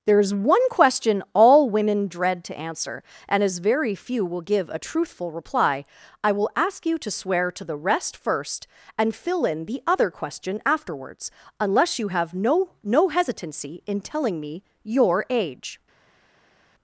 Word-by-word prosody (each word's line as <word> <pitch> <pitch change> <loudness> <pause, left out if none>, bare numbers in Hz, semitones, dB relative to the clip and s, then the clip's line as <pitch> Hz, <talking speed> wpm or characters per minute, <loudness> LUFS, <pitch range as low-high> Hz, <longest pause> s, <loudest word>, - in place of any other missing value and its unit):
"There 205 -1 +7
is 200 -1 +3
one 315 - +4
question 260 - +4
all 260 +7 +9
women 210 -1 +1
dread 180 0 -2
to - - -10
answer, 160 +1 -7 0.2
and 200 0 +2
as 185 -3 0
very 225 - +1
few 225 +2 -4
will 175 0 -6
give 195 0 0
a 160 - -6
truthful 175 - -5
reply, 145 -3 0 0.4
I 210 - +4
will 205 +1 0
ask 380 -1 -1
you 330 0 +1
to 215 - -7
swear 180 -2 -1
to 185 +2 -12
the 160 - -6
rest 185 - -1
first - - -4 0.3
and 220 0 +1
fill 350 - -2
in 160 +1 -2
the 250 +8 -7
other 360 +2 +3
question 195 +3 -7
afterwards, 180 - -3 0.3
unless 215 - +2
you 210 -3 -3
have 170 -2 -2
no 290 - +1
no 285 - +3
hesitancy 170 - -4
in 205 0 -3
telling 235 - -3
me 150 +5 -10 0.2
your 215 -4 +2
age." 190 - -3
205 Hz, 165 wpm, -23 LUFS, 175-255 Hz, 0.4 s, all